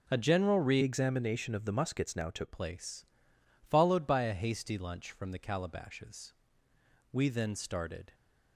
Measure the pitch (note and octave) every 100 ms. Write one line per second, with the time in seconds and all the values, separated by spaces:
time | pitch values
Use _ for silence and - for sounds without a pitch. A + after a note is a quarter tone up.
0 | _ C3 A#2 F3 G3+ G3+ C3+ C3+ C3+ B2+
1 | C3 C3 A#2 A2+ - G#2 G#2+ G#2 D#3+ -
2 | F2 - E2 - E2+ - F2 - - -
3 | _ _ _ _ _ _ - D#3 F3 F3+
4 | D3 C3+ A#2 F#2+ A2+ A2 - G#2 F2+ F2
5 | - - F#2+ F#2 - G2 F#2 F2+ - -
6 | - - - _ _ _ _ _ _ _
7 | _ B2+ C#3 A#2 A2 G2+ - F2+ E2 F2
8 | F#2+ _ _ _ _